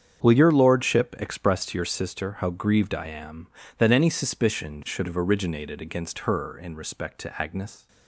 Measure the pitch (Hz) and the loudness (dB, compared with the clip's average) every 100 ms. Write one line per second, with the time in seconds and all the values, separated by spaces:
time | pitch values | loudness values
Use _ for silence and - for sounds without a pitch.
0 | _ _ 120 120 165 147 127 131 - 113 | _ _ 4 8 8 8 6 6 2 0
1 | - - - - 101 92 - 90 87 - | 0 -6 -10 0 0 0 -2 -6 -4 -4
2 | 92 - 98 101 90 87 104 107 98 82 | -6 -6 -8 -4 -6 -2 2 2 2 -4
3 | 80 78 78 80 87 - - _ 113 123 | -8 -12 -14 -14 -16 -20 -20 _ 4 6
4 | 170 - 135 - 113 - 76 73 - - | 4 0 -6 0 0 0 -10 -10 -10 -6
5 | 92 87 87 104 92 76 73 73 80 87 | -4 -2 0 0 0 -4 -8 -10 -8 -8
6 | 82 - - 90 71 - 87 80 78 - | -8 -6 -2 -2 -4 -10 -12 -10 -12 -10
7 | 80 - - - 78 95 98 - _ _ | -10 -10 -14 -6 -6 -6 -8 -12 _ _